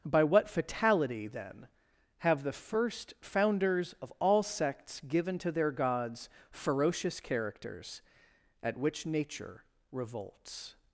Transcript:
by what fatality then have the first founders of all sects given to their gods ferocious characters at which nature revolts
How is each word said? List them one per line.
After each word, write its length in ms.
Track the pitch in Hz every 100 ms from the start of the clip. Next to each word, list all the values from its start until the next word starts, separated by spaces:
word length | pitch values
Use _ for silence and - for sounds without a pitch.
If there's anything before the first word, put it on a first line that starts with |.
by 200 | 156 156
what 260 | 151 196 -
fatality 760 | - - - 226 202 135 117 107
then 400 | 117 98 107 117 _ _ _ _ _
have 240 | 170 151
the 100 | 139
first 600 | - - 220 233 - - -
founders 720 | - 196 214 202 190 180 175 -
of 120 | 135 -
all 220 | 180 208
sects 580 | 196 - 147 139 - -
given 360 | 131 160 170 180
to 120 | 175
their 200 | 160 151
gods 580 | 135 131 123 120 117 - - -
ferocious 680 | - - 139 151 175 180 -
characters 840 | - 123 107 - 113 95 - - _ _ _ _ _ _
at 160 | 117 117
which 280 | 147 - 165
nature 580 | 156 147 - 90 90 _ _ _
revolts 840 | 131 117 117 98 _ - - - _ _